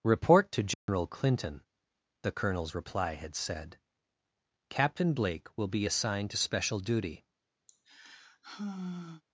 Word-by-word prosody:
"Report 170 - +7
to 115 - +1
General 95 -2 -1
Clinton," 120 - -1 0.6
the - - 0
colonel's 90 -6 -2
reply 80 - -3
had 75 0 -12
said. - - -5 0.9
"Captain 150 +5 +2
Blake 105 - -2
will 105 -2 -1
be 105 +1 -1
assigned 100 -1 +1
to - - -7
special 110 - +1
duty." 100 -5 -3
105 Hz, 110 wpm, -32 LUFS, 90-120 Hz, 0.9 s, Report